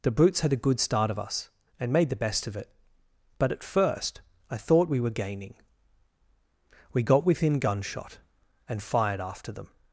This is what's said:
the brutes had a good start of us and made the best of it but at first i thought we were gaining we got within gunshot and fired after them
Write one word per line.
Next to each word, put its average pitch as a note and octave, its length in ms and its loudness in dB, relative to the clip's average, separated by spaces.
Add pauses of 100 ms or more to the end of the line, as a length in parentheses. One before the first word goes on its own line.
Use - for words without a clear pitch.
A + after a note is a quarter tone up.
the C3 80 2
brutes D#3+ 280 4
had D3+ 120 0
a B2+ 120 -2
good C3+ 160 2
start G#2+ 320 0
of G2+ 80 -6
us - 320 -10 (280)
and B2 140 -2
made D#3+ 160 4
the B2 60 -2
best G#2+ 320 -4
of G#2+ 100 -8
it - 160 -12 (640)
but C3 140 2
at - 120 -6
first - 580 -2 (280)
i B2 80 -6
thought E3 320 4
we C#3 120 0
were A#2+ 100 0
gaining G2 460 -8 (1400)
we B2+ 100 0
got C#3 220 4
within D#3+ 340 2
gunshot G2+ 600 -6 (500)
and G#2+ 120 -6
fired G#2 380 -2
after F#2 320 -10
them G2+ 200 -14 (220)